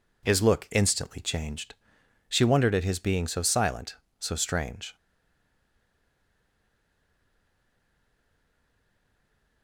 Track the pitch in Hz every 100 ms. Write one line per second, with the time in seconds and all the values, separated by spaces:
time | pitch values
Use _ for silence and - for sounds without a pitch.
0 | _ _ - 98 110 90 - 107 101 -
1 | - - - 82 76 73 - - _ _
2 | _ _ _ - 117 139 120 98 92 90
3 | 98 92 85 - 85 117 98 60 62 -
4 | _ _ - 82 - 90 76 - - -
5 | _ _ _ _ _ _ _ _ _ _
6 | _ _ _ _ _ _ _ _ _ _
7 | _ _ _ _ _ _ _ _ _ _
8 | _ _ _ _ _ _ _ _ _ _
9 | _ _ _ _ _ _